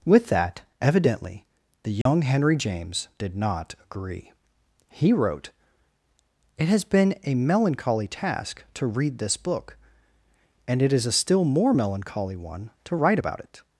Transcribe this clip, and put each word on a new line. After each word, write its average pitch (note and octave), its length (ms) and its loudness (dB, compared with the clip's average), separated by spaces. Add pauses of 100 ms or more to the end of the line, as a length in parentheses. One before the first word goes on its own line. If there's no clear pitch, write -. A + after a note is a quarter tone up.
With A3+ 220 6
that, F2 340 0 (200)
evidently, B2+ 640 2 (380)
the A2 80 -4
young C3+ 320 0
Henry C#3 320 2
James F2 520 -6 (100)
did F#2+ 180 -8
not G2 480 -4
agree. - 480 -12 (580)
He F#3+ 240 2
wrote: G2 380 -2 (1040)
It D#3 100 0
has G3+ 160 2
been G3 400 4
a C#3 120 -2
melancholy C3 720 0
task - 560 -8 (120)
to C#3 120 -2
read B2 320 -4
this - 180 -4
book; - 400 -8 (920)
and B2 140 0
it C3+ 100 4
is B2 140 2
a A#2+ 60 -2
still F#3 340 2
more E3+ 280 2
melancholy G2 640 -2
one F2 340 -10 (160)
to F3 100 -4
write E3+ 240 2
about - 240 -4
it. - 220 -20 (180)